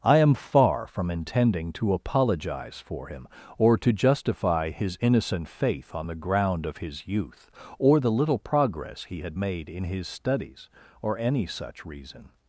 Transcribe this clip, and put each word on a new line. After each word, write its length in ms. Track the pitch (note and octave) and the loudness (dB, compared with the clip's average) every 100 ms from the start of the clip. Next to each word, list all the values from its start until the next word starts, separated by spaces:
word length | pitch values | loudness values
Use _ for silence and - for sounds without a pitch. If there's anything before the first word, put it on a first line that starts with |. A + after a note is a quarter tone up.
I 140 | - D3+ | 6 6
am 160 | D3+ | 6
far 540 | C3 - C#3 A#2 C2 - | 4 4 4 4 2 -6
from 240 | - F2 | -4 -2
intending 600 | E2+ D#2+ B2 A#2+ F2 E2 | -4 -2 2 2 2 -4
to 200 | - G#2+ | -4 0
apologize 880 | F2+ - C3+ B2+ E2+ D#2 C#2 B1+ - | 0 0 0 2 0 -4 -8 -10 -16
for 260 | - D2+ C2 | -10 -10 -10
him 200 | C#2 B1 - - - | -14 -16 -20 -20 4
or 180 | A2+ A2+ | 4 6
to 160 | B2 | 4
justify 760 | G#2+ B2+ C#3+ - G2+ G2 E2 D#2+ | 4 4 4 -2 -2 0 0 -2
his 260 | - G2 F2+ | -4 -6 0
innocent 480 | A#2+ A#2+ - F2+ D#2+ | 2 2 2 -6 -6
faith 440 | - C3 C#3 - | -2 -2 -2 -8
on 140 | E2 D#2+ | -8 -6
the 100 | E2 | -6
ground 520 | F2 G2 G2 F2 D#2 | 0 2 2 0 -4
of 100 | - | -6
his 300 | E2+ D2 - | -10 -10 -4
youth, 420 | G#2 D2 - _ - - - | -4 -4 -12 _ -20 -20 0
or 200 | C#3 D3+ | 4 4
the 120 | B2 | 2
little 260 | A2 D3+ B2 | 0 0 -2
progress 680 | - D3 C3 D2+ C#2+ - - | 0 0 0 -2 -10 -14 -10
he 160 | E2+ | -8
had 180 | E2+ D#2+ | -6 -4
made 320 | G2 F2 D#2+ | -4 -4 -8
in 160 | F2 | -8
his 240 | F2 F#2+ F2 | -6 -6 -8
studies, 600 | - - C3+ D#2+ - - _ - _ | -6 -2 -2 -4 -14 -20 _ -20 _
or 160 | G#2+ G#2 | -6 -2
any 300 | A#2 C#3 E2+ | 0 0 -2
such 380 | - - - | -6 -12 -12
reason. 460 | E2 D2 C#2 - - _ | -14 -14 -16 -20 -20 _